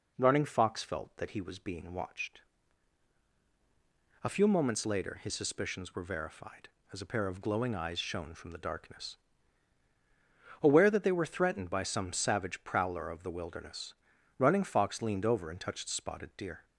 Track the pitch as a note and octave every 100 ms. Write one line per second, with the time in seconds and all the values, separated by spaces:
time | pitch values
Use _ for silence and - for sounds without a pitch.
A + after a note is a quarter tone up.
0 | _ - B2+ D3 D3 - A2 - - E2
1 | - - F2 G#2+ F2 F#2+ - E2+ F2 F2+
2 | - - - - _ _ _ _ _ _
3 | _ _ _ _ _ _ _ _ _ _
4 | _ _ - - G#3 F#3+ C3 G#2+ A2 G2+
5 | F2+ F2+ G#2 - G2+ - G2+ - F2+ -
6 | F2 F2 D#2+ - - - - _ _ F#2
7 | G2 A#2 G2 F#2+ G#2+ G#2+ B2 G2+ E2 E2+
8 | - F#2+ D#2 E2 F#2 E2 E2+ D#2+ - -
9 | - - _ _ _ _ _ _ _ _
10 | _ _ _ _ - - D3+ D3 G3+ G#3
11 | F#3+ F3+ D#3 - F3+ G2+ F2+ F#2+ F#2+ A2+
12 | F#2 - - G#2 F#2 - - G#2 F#2 F2
13 | D#2+ E2+ F#2 F2 E2+ D#2+ D2+ - - -
14 | _ _ _ - B2+ G3 F#3+ A2 G2+ -
15 | A2+ G2 G#2+ A#2+ D#2+ F2+ - - - -
16 | - D#2+ D2+ - F#2+ D#2+ _